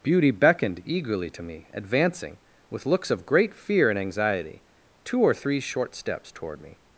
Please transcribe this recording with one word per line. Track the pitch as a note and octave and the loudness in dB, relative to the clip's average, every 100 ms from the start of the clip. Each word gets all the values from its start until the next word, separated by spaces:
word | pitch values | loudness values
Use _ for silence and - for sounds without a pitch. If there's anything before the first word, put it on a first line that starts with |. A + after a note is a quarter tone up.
Beauty | B2+ F3+ C#3+ | 4 4 4
beckoned | G2+ D3+ E3+ A2 F2 | 6 4 4 -2 -4
eagerly | F2+ F3 C3 G2+ E2+ | -6 -6 -2 -4 -6
to | - | -10
me, | E2+ D#2+ - | -12 -14 -12
advancing, | - G2 B2+ F3 - D2+ - _ _ _ | -12 -2 0 0 -2 -14 -16 _ _ _
with | A2+ | -8
looks | C3 F3+ - | -2 -2 0
of | G#2 | -4
great | F2+ D3+ G3+ | 2 2 2
fear | - - G3+ B2 | -4 -2 2 4
and | G2+ | 2
anxiety, | F#2+ F#2 G#2+ F#2+ D#2 - _ _ _ _ | -2 -2 0 0 -6 -14 _ _ _ _
two | - B3+ | -4 2
or | G3 | 4
three | - C#3 C#3 | 2 -2 -4
short | - C3 B2 | -4 -4 -6
steps | - - F2+ - | -6 -6 -6 -8
toward | - D#2+ D2 | -12 -10 -10
me. | C#2+ - _ | -16 -20 _